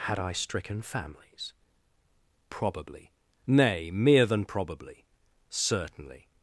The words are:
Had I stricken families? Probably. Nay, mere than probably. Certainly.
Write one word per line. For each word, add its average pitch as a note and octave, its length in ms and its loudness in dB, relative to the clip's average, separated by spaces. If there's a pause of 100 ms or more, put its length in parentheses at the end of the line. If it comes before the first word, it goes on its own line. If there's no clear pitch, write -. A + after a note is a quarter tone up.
Had G#2+ 120 -2
I F#2 140 -2
stricken G#2 500 -6
families? - 720 -10 (960)
Probably. - 640 -6 (380)
Nay, G#2 440 4
mere B2+ 320 6
than G#2 200 2
probably. - 580 -6 (460)
Certainly. D2 800 -4 (140)